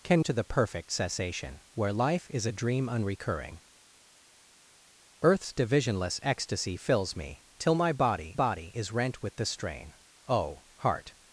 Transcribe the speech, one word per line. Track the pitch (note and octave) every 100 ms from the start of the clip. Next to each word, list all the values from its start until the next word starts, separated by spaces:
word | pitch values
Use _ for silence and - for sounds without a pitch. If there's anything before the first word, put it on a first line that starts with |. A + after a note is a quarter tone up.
Can | - F3
to | D#3
the | A#2+
perfect | - - A2+ F2 -
cessation | - F2+ - F2+ - C#2 C2 -
where | - G2+
life | G#2 C3 F3 -
is | C3+ G#2+
a |
dream | G2+ A#2 B2+ B2+
unrecurring? | A#2+ G2 F#2+ - E2 A#1+ D#2 - - - - - - - - - - - - - - - -
Earth's | D#3 F#3+ -
divisionless | - A#2 C#3+ B2+ G2 F2+ -
ecstasy | C#3 C3 - G2+ - F2+
fills | - A#2 F#2+
me, | F2+ C#2+ D2 - -
till | D#3+
my | E3 E3+
body | C#3 B2+ F#2 D#2+
body | F#2+ B2+ F2+ E2
is | A#2+ G2
rent | A2+ B2+ -
with | G2+ -
the | A2
strain, | - F#2+ C#2 D2+ - - - -
Oh, | A#2+ D2+ D2+ - -
Heart | B2 E2 - - -